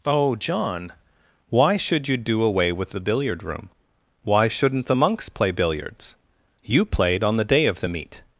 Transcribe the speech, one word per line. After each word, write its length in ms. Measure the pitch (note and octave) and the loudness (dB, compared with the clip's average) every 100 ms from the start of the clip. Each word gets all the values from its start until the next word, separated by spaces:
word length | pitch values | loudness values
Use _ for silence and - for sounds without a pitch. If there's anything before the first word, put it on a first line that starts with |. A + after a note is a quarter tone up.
'Oh, 320 | - D3 C#3+ | 0 2 2
John, 580 | A2+ - F#3+ D#3+ F2 F2+ - _ _ _ _ _ | -2 -4 -4 -4 -6 -10 -16 _ _ _ _ _
why 280 | A#2 D#3 G3+ | 2 4 2
should 300 | - D#3+ C#3 | 0 -2 0
you 100 | C3 | -4
do 240 | A2+ A2 | 0 0
away 300 | A2+ F#2+ F2 | 2 2 2
with 200 | F2+ F#2 | 0 -6
the 80 | G2 | -4
billiard 440 | F#2 A#2+ C#3 E2 | -2 -2 -2 -6
room; 260 | E2 D#2 - _ _ _ _ _ | -8 -10 -12 _ _ _ _ _
why 240 | G#2+ G#2 A2+ | 2 4 2
shouldn't 400 | - C#3 C3 B2 | 2 0 0 -2
the 80 | |
monks 340 | B2+ D#3+ A3+ - | 2 2 0 -8
play 240 | - G2 | -2 -2
billiards? 640 | F2+ E2+ D#2 - - - - _ _ _ _ | 0 -2 -2 -8 -10 -12 -12 _ _ _ _
You 240 | - B2+ G#3 | 0 2 2
played 380 | - F2+ F2+ | 2 2 2
on 120 | G#2 A2 | 2 0
the 80 | |
day 220 | G#2 C#3 C#3 | 2 2 2
of 140 | F2+ | -2
the 80 | F2+ | -6
meet.' 360 | E2+ - - _ | -6 -10 -20 _